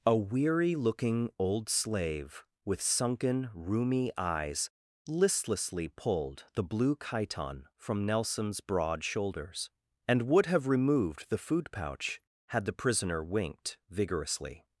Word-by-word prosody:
A 115 0 +6
weary 155 - +3
looking 115 -2 +1
old 105 +4 0
slave 80 -10 0 0.2
with - - -2
sunken, 125 0 +2
rheumy 120 +9 0
eyes 80 -5 0 0.4
listlessly 110 - +2
pulled 70 0 -3
the - - +1
blue 125 +7 +2
chiton 80 - -5
from 105 -3 -2
Nelson's 110 -1 0
broad 80 -5 -1
shoulders, 100 -1 -3 0.4
and 120 0 +5
would 165 +10 +6
have 175 -6 +3
removed 130 - +3
the 110 - +1
food 160 +8 -1
pouch 75 - -4 0.3
had - - -1
the - - -2
prisoner 85 -5 +1
winked 90 -1 -3
vigorously. 100 +3 -2
110 Hz, 120 wpm, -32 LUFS, 85-130 Hz, 0.4 s, A